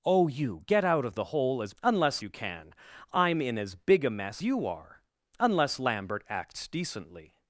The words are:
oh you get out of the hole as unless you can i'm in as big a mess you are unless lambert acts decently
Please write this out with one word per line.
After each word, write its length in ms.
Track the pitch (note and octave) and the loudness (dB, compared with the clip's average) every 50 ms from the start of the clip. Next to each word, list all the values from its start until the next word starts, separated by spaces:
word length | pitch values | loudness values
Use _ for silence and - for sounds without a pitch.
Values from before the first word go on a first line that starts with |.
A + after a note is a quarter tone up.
| _ | _
oh 240 | - F#3 F#3 F3 | 4 4 4 4
you 360 | D#3+ B2+ C#3 D3+ A#2+ F#2 D#2 - | 4 2 -2 -4 -4 -4 -8 0
get 180 | - G#3 G#3 F#3+ | 2 2 2 4
out 220 | F3+ E3 D3+ B2 | 4 2 2 0
of 80 | A#2 F#2+ | -2 -4
the 120 | A2+ G2+ | -4 -4
hole 360 | - - D3+ C3 C3 C3+ B2 | -2 0 0 0 2 0 -2
as 120 | G#2+ G2+ - _ | -4 -6 -8 _
unless 400 | - B3 A3+ F#3+ D#3+ C#3+ C#3 - | 0 2 4 4 2 2 0 -2
you 80 | G#2+ G2 | -10 -10
can 420 | - - A2+ G2 F2 E2 D#2 - - _ - - - - - _ | -10 -8 -8 -8 -8 -10 -14 -18 -20 _ -20 -20 -20 -20 -18 _
i'm 280 | - F3+ F3+ F3 E3+ D#3+ | 2 2 4 4 2 2
in 180 | C#3+ B2+ A#2 A2 | 0 0 -2 -2
as 160 | G2+ F#2+ F#2 | -4 -4 -8
big 280 | F#2 _ - G3 F3+ | -6 _ 4 4 4
a 80 | C#3+ B2 | 4 0
mess 320 | G#2+ G2+ G2 G2 G2 - | -2 -2 -6 -8 -8 -4
you 240 | E3+ A#3+ C4+ A#3+ C#3+ | -4 -2 -2 -2 -2
are 360 | F#2+ E2+ D#2 - - - - _ _ _ _ _ _ _ _ | -4 -6 -6 -12 -20 -20 -20 _ _ _ _ _ _ _ _
unless 400 | A3+ A#3+ G3+ E3 D3 C#3 - - | 2 2 4 2 2 0 0 -2
lambert 460 | C3 B2 A2+ G#2 F#2+ F#2 G#2 G#2 - | -2 -2 -2 -2 -4 -6 -8 -8 -6
acts 400 | - G#2+ F#2+ E2+ _ - - - | -6 -8 -8 -8 _ -12 -14 -12
decently 720 | - - E3 F3 - - G#2+ E2 D#2 F2 E2+ D#2 D2+ _ _ _ | -8 -6 -6 -6 -6 -8 -12 -14 -14 -18 -20 -20 -20 _ _ _